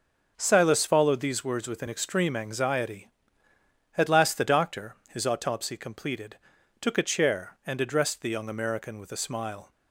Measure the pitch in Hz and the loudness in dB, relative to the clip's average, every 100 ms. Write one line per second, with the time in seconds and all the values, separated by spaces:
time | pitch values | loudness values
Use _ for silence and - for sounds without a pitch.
0 | _ _ _ _ - 196 170 147 - 156 | _ _ _ _ 4 6 6 4 4 4
1 | 151 135 139 127 135 120 120 113 120 117 | 6 2 -2 -4 -4 -4 -4 -8 -8 -8
2 | - 190 170 120 107 110 131 135 113 101 | -4 0 0 -2 -6 -2 0 0 -4 -8
3 | - _ _ _ _ _ _ _ _ - | -16 _ _ _ _ _ _ _ _ 0
4 | 156 160 156 - 123 143 165 - 107 - | 4 4 4 0 2 2 2 -6 -12 -18
5 | _ 123 120 117 - 113 - 120 127 107 | _ -4 -2 -2 -2 -4 -6 -8 -12 -10
6 | 151 117 107 - _ _ _ _ 240 226 | -8 -8 -10 -18 _ _ _ _ -2 0
7 | - - 147 98 90 _ - 131 127 147 | -2 2 2 2 -6 _ -8 -4 0 2
8 | 143 - 120 113 110 110 113 113 - 107 | 0 -2 -4 -4 -4 -4 -2 -4 -6 -14
9 | 98 110 - 117 113 101 - _ _ | -12 -8 -6 -6 -6 -10 -18 _ _